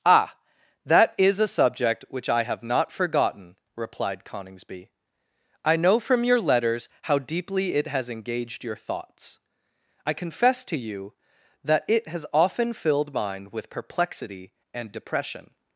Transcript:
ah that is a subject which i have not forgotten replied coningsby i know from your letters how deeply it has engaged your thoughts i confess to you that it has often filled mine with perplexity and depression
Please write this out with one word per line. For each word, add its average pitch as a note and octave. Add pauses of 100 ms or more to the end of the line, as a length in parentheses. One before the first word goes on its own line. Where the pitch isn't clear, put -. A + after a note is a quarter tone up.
ah D#3 (480)
that E3+
is F#3+
a G#3+
subject A#2+
which B2+
i A#2
have A2+
not B2
forgotten A#2+ (180)
replied G#2+
coningsby F#2+ (760)
i D#3+
know F3+
from A#3+
your B3
letters A#2+ (140)
how C#3+
deeply F3+
it D3
has C3
engaged A#2+
your A2
thoughts - (640)
i D#3
confess A#3
to D#3+
you G#2 (480)
that D3+
it A3+
has E3
often F#3+
filled C#3+
mine G2
with A2
perplexity G2+ (200)
and A#2
depression G#2+ (220)